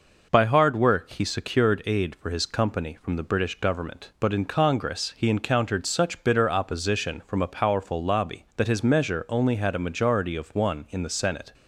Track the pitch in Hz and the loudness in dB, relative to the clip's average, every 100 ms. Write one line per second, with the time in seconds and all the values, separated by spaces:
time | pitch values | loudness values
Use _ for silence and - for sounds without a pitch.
0 | _ _ _ 117 110 143 151 113 123 95 | _ _ _ 4 6 4 4 4 4 4
1 | - - 101 - - 131 117 104 - 107 | -2 -6 -4 -4 0 2 4 2 0 -2
2 | 87 - - 85 - - 110 95 80 78 | -2 -4 -6 -4 -4 -2 0 -2 -6 -8
3 | - 85 78 95 90 - 98 87 82 - | -4 -4 0 0 -2 -2 -2 -2 -8 -12
4 | - _ 107 101 95 - 156 131 80 - | -20 _ 0 0 -2 2 2 2 -4 -6
5 | - - 113 107 - 123 113 98 - - | -8 -2 0 0 0 0 0 -4 -2 -2
6 | 175 - 120 117 110 92 95 82 92 104 | -2 0 0 2 2 0 -2 -4 -2 -2
7 | - 76 - 98 87 - 107 101 - 85 | -4 -8 -6 -4 -2 0 0 0 -2 -4
8 | 87 104 90 - _ - 107 110 113 151 | 0 -2 -2 -8 _ -4 0 0 2 2
9 | 123 82 - 117 127 113 101 90 87 82 | 0 -4 -2 0 0 0 -2 -2 -4 0
10 | 117 113 87 80 78 104 107 78 73 92 | 0 0 -2 -6 -4 -2 0 -2 -6 -6
11 | 82 - 98 85 - - | -4 -2 -2 -4 -12 -20